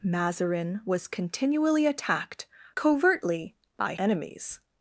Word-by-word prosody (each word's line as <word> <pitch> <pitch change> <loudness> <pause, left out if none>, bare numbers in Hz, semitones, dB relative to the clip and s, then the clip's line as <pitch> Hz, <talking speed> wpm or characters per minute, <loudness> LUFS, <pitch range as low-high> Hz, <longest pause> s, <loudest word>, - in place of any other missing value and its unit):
Mazarin 175 +1 -1
was 180 -2 -1
continually 300 - +1
attacked 295 -1 -1 0.3
covertly 285 - +3 0.2
by - - -1
enemies. 195 -3 -2
190 Hz, 85 wpm, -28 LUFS, -, 0.3 s, covertly